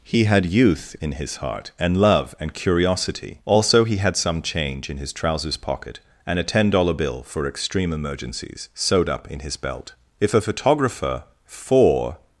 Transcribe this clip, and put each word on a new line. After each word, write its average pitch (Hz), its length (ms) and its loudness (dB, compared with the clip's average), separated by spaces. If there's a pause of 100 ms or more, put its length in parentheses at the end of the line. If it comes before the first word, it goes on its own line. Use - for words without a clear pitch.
He 117 220 2
had 101 200 4
youth 95 540 2
in 76 140 -4
his 69 240 -8
heart, 60 420 -8
and 90 200 2
love 92 400 4
and 80 140 -6
curiosity; 90 920 -2
also 107 380 4
he 110 140 0
had - 200 0
some 82 240 -2
change 69 480 -6
in 73 80 -8
his 69 160 -10
trousers' 80 440 -4
pocket, - 420 -8 (260)
and 87 140 -2
a 85 40 -2
ten 107 280 2
dollar 90 220 4
bill, 67 280 -4
for 71 260 -6
extreme 87 460 -2
emergencies, 71 800 -8
sewed 90 360 2
up 67 200 -6
in 73 120 -10
his 71 160 -10
belt. 65 360 -10 (260)
If 104 140 0
a 110 80 4
photographer 113 840 -2 (200)
for 73 720 2 (240)